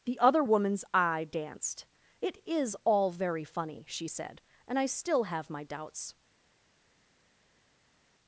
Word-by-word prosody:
The 245 Hz, +1 st, -2 dB
other 265 Hz, +6 st, +8 dB
woman's 205 Hz, -6 st, +3 dB
eye 165 Hz, -3 st, +4 dB
danced. 155 Hz, -1 st, -5 dB, 0.3 s
"It 405 Hz, +1 st, -3 dB
is 280 Hz, -11 st, 0 dB
all 200 Hz, -4 st, +5 dB
very 175 Hz, -3 st, -2 dB
funny," 155 Hz, -1 st, -7 dB
she 165 Hz, -, -5 dB
said, 160 Hz, -, -7 dB, 0.2 s
"and 265 Hz, +2 st, 0 dB
I 270 Hz, -, +3 dB
still 270 Hz, 0 st, +1 dB
have 165 Hz, -6 st, -5 dB
my 145 Hz, -1 st, -7 dB
doubts. 155 Hz, +1 st, -8 dB
195 Hz, 130 wpm, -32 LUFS, 160-250 Hz, 0.3 s, other